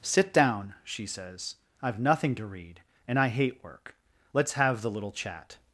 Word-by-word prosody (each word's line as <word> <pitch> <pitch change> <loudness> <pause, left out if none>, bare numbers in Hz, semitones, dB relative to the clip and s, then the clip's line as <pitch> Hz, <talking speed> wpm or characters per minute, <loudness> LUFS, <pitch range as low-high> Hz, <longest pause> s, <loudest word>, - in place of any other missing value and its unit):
'Sit 195 0 +3
down,' 115 -10 +4
she 110 - -7
says; 90 -2 -8 0.3
'I've 120 -4 -3
nothing 150 -1 +3
to 110 -1 -8
read, 90 -3 -14 0.2
and 125 +2 0
I 135 0 +6
hate 130 +1 -1
work; - - -17 0.4
let's 145 +1 +2
have 130 -5 +3
the 115 0 -2
little 105 -1 -6
chat. 100 - -8
120 Hz, 180 wpm, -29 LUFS, 100-135 Hz, 0.4 s, I